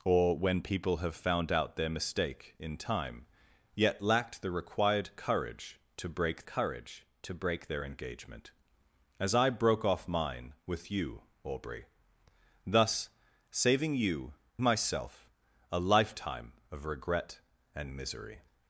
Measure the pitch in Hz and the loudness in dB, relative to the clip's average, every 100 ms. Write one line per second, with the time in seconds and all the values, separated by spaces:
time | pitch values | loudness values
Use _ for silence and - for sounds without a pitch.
0 | 95 90 87 80 92 92 - 95 92 85 | 6 6 6 2 2 0 0 -2 0 0
1 | 85 - 90 87 82 82 73 - 80 78 | -2 -2 0 0 2 2 0 -2 -2 -2
2 | - - 78 65 - _ 80 76 - 104 | -2 0 -2 -4 -18 _ -8 -8 -4 -4
3 | 67 58 - _ _ _ _ - 104 - | -4 -10 -18 _ _ _ _ 2 2 4
4 | 101 113 120 - 95 87 - - 101 104 | 2 2 2 -6 -4 -4 -4 2 4 4
5 | 98 - - 104 60 55 - - _ - | 0 -6 0 0 0 -10 -16 -18 _ -10
6 | 87 78 82 82 - - 101 62 58 - | -8 0 0 0 -6 -2 -2 -4 -12 -18
7 | _ _ - 87 90 85 - 73 71 67 | _ _ -12 -4 -2 -4 -4 -6 -6 -10
8 | 65 58 - 57 - _ _ _ _ _ | -10 -12 -14 -16 -18 _ _ _ _ _
9 | _ _ 98 120 131 117 113 110 104 90 | _ _ 0 2 2 4 4 4 2 0
10 | - 85 76 62 62 - - 85 - 101 | 0 -2 -2 -6 -12 -14 -6 -6 -2 -2
11 | 73 53 _ _ 71 65 60 58 - _ | -2 -6 _ _ -8 -8 -8 -12 -14 _
12 | _ _ _ _ _ _ - 110 107 - | _ _ _ _ _ _ 2 4 4 2
13 | - _ _ _ _ - 123 135 156 139 | -6 _ _ _ _ 2 4 4 2 2
14 | 104 78 65 - _ - 123 107 - 78 | 2 0 -4 -14 _ 0 2 2 0 -2
15 | 60 - - _ _ _ _ 90 90 104 | -6 -14 -20 _ _ _ _ -2 6 6
16 | 107 - - 64 58 - _ 73 76 73 | 4 -4 -8 -8 -12 -20 _ -8 -6 -6
17 | 87 85 - - _ _ _ - 71 67 | -2 -2 -2 -16 _ _ _ -10 -8 -8
18 | 127 113 107 107 _ _ | -8 -10 -12 -16 _ _